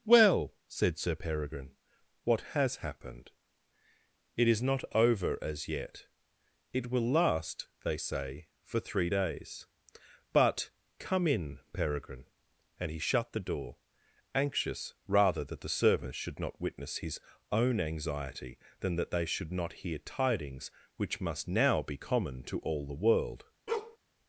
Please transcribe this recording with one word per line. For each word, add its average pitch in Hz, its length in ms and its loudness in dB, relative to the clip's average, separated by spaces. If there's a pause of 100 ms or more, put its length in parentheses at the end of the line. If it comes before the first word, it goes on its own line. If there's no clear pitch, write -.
"Well," 202 500 8 (120)
said 90 300 2
Sir 85 160 0
Peregrine, 76 640 -4 (480)
"what - 340 0
has 135 200 0
happened?" 62 540 -10 (1040)
"It 120 120 4
is 113 160 2
not 135 200 0 (120)
over 104 480 4
as 78 240 -4
yet. 73 400 -6 (680)
It 127 160 -2
will 120 180 0
last, 127 600 0 (160)
they 78 140 0
say, 69 540 -6 (140)
for - 160 -4
three 90 320 0
days." 87 560 -2 (680)
"But - 360 4 (300)
come 180 280 0
in, 80 340 0 (120)
Peregrine;" 73 540 -2 (520)
and 82 120 -4
he 80 80 -6
shut - 340 0
the 107 80 -2
door, 71 380 -4 (560)
anxious 135 580 -2 (140)
rather 98 380 4
that 78 160 -8
the - 160 -6
servants 85 400 2
should - 220 -8
not 82 220 -6
witness 76 380 -6
his 80 200 -6 (320)
own 117 300 2
anxiety 73 800 -4 (220)
than 90 160 0
that 85 140 0
they 87 140 0
should 82 260 -4
not 87 300 -4
hear 82 160 -4
tidings 78 760 -4 (260)
which - 240 -2
must 82 280 -4
now 104 320 2
be 71 160 -6
common 73 460 -2
to - 160 -6
all 76 280 -2
the 71 180 -6
world. 80 420 2 (800)